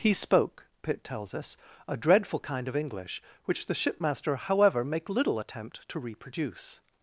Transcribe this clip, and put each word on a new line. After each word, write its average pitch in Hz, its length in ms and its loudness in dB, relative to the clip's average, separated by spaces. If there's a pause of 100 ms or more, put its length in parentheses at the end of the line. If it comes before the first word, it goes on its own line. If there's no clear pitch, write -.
He 214 120 6
spoke, - 520 4 (160)
Pitt - 220 -4
tells 107 320 -8
us, - 220 -8 (300)
a 139 80 -4
dreadful 165 440 4
kind 127 280 -4
of 123 80 -6
English, 117 460 -6 (240)
which - 220 -2
the - 80 -2
shipmaster, 151 600 0
however, 190 480 4
make 151 260 -4
little 196 300 0
attempt 107 520 -8
to 165 100 -6
reproduce. 123 800 -8 (240)